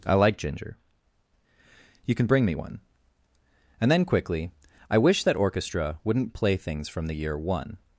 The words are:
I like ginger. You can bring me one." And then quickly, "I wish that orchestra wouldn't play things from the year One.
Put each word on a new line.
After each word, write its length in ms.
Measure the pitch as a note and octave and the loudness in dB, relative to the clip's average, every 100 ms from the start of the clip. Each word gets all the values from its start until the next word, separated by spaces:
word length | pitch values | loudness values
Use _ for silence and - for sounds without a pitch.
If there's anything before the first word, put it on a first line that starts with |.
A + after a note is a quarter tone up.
I 80 | - | 2
like 240 | G2 G#2 G#2 | 4 4 2
ginger. 400 | D2+ C#2 - - _ _ _ _ _ _ _ _ _ - - _ | -8 -8 -12 -16 _ _ _ _ _ _ _ _ _ -20 -20 _
You 100 | - | -4
can 100 | A#2+ | -2
bring 200 | A#2 C3+ | 2 2
me 100 | A2 | 2
one." 260 | D2 - - _ _ _ _ _ _ _ _ _ _ | -2 -8 -14 _ _ _ _ _ _ _ _ _ _
And 100 | A2+ | 2
then 160 | E3+ F3+ | 2 2
quickly, 460 | F#2+ - E2 E2+ _ _ _ - | 0 0 -4 -6 _ _ _ 0
"I 80 | A2 | 4
wish 260 | B2 G3+ | 4 4
that 120 | - C#3+ | 0 2
orchestra 640 | G2 - - F2+ D2+ D#2 | 0 0 -4 -4 -4 -4
wouldn't 300 | G#2+ A#2+ B2 | -2 0 -2
play 220 | - G#2 F#2+ | -2 0 0
things 320 | - D2+ D2+ | -2 -6 -6
from 200 | - D#2+ | -6 -6
the 80 | D#2 | -4
year 220 | D2+ D2+ | -4 -4
One. 400 | E2 F2+ C2+ F#2 _ | -2 -4 -6 -14 _